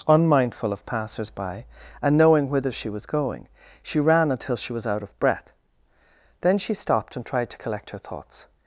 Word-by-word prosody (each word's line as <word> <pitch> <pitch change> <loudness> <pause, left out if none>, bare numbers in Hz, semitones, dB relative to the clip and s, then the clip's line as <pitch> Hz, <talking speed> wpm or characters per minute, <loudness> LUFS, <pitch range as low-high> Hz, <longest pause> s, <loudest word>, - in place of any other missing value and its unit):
Unmindful 145 -8 +4
of 100 0 -7
passers 110 -1 -3
by, 95 -2 -8 0.4
and 145 +1 +4
knowing 160 -3 +6
whither 135 -2 0
she 110 - -5
was 105 -1 -6
going, 150 -4 -3 0.3
she 155 - 0
ran 160 0 +5
until 125 0 -2
she 120 +2 -4
was 115 0 -5
out 105 -1 -2
of 100 - -14
breath. - - 0 0.9
Then 185 +3 +4
she 215 +2 +3
stopped 115 - -1
and 125 - -8
tried 120 -5 -2
to - - -10
collect - - -7
her - - -9
thoughts. - - -11
130 Hz, 185 wpm, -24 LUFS, 110-155 Hz, 0.9 s, knowing